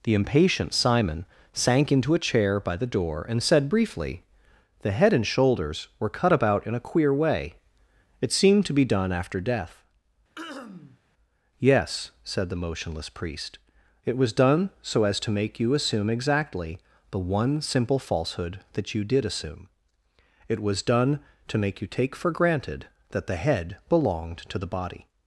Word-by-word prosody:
The 115 - +1
impatient 145 - +3
Simon 110 - +2 0.3
sank 135 +3 +3
into 140 +2 +4
a 170 - +4
chair 100 -10 +2
by 90 -3 -4
the 125 - -3
door 85 -10 -3
and 115 0 -2
said 145 -4 +5
briefly: 215 - -1 0.6
"The 105 - -1
head 210 - +5
and 110 - +2
shoulders 115 - +1
were 110 - -2
cut 180 - +1
about 105 - +3
in 110 - -4
a 120 - -5
queer 150 -5 +2
way. 155 +1 0 0.7
It - - -2
seemed 200 0 +6
to 145 - -3
be 140 -1 +5
done 95 -5 0
after 95 +2 -4
death." 120 +6 -4 1.7
"Yes," 130 - +2
said 95 - -3
the 90 -1 -6
motionless 80 -2 -7
priest, - - -9 0.5
"it - - -1
was 130 -3 +2
done 145 - +4
so 110 -4 +1
as 100 -1 +1
to 120 - -4
make 105 +3 -3
you 120 +4 +2
assume 130 -9 +1
exactly 115 - -1 0.3
the - - -5
one 105 +11 0
simple 135 -3 +1
falsehood 90 -4 -4
that 105 -1 -6
you 105 -2 -2
did 135 +6 +1
assume. - - -7 0.8
It 115 -1 -2
was 100 -2 -1
done 125 +5 +2 0.3
to - - -2
make 100 -1 -3
you 105 - -6
take 125 +6 -2
for 175 - -1
granted 170 -5 0 0.2
that - - -5
the - - -4
head 100 - -1
belonged 85 - 0
to - - -8
the - - -7
body." 90 -1 -8
115 Hz, 165 wpm, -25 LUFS, 100-140 Hz, 1.7 s, seemed